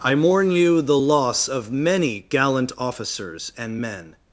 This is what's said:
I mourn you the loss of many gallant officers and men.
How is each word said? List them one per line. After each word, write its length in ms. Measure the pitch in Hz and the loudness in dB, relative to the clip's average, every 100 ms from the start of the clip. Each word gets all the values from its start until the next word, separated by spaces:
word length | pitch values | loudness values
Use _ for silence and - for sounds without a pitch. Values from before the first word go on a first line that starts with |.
I 120 | 127 | 2
mourn 340 | 143 160 190 190 | 2 4 4 2
you 320 | 175 175 165 | 4 4 4
the 160 | 143 143 | 4 2
loss 500 | 139 147 127 113 - | 4 2 2 -2 -2
of 240 | 131 107 | -4 -4
many 540 | 131 160 190 151 101 - | -2 0 0 -2 -4 -4
gallant 420 | 135 139 131 127 - | 0 2 2 -2 -4
officers 720 | 127 - 107 - 95 80 - - | -6 -6 -10 -8 -10 -12 -14 -10
and 240 | 113 113 | -8 -6
men. 340 | 117 98 82 - _ | -8 -10 -16 -20 _